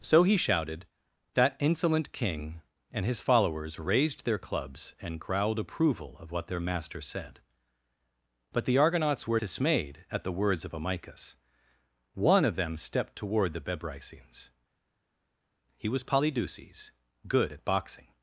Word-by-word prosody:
So 160 +2 +8
he 200 +4 +5
shouted, 80 - +1 0.5
that 130 +2 +5
insolent 160 0 +2
king, 80 - -4 0.3
and 95 - -2
his 120 -1 -1
followers 80 -10 +2
raised 130 - +1
their 110 -3 +1
clubs 65 -6 -7
and 80 -1 -7
growled 100 +6 0
approval 105 - -1
of 80 -1 -15
what 85 0 -4
their 90 - -3
master 85 -2 -4
said. - - -7 1.1
But - - -1
the 125 0 +3
Argonauts 150 -3 +3
were 115 0 +3
dismayed 110 - 0
at - - -4
the 95 - -2
words 95 -2 0
of - - -9
Amycus. 85 -3 -6 0.8
One - - +6
of - - +2
them 85 -3 -2
stepped 80 - -2
toward 100 -4 0
the 85 - -6
Bebrycians. 70 -7 -8 1.3
He 105 - -3
was 130 +2 -1
Polydeuces, 135 -2 -1 0.4
good - - +2
at - - -15
boxing. 60 - -2
100 Hz, 140 wpm, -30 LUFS, 80-130 Hz, 1.3 s, So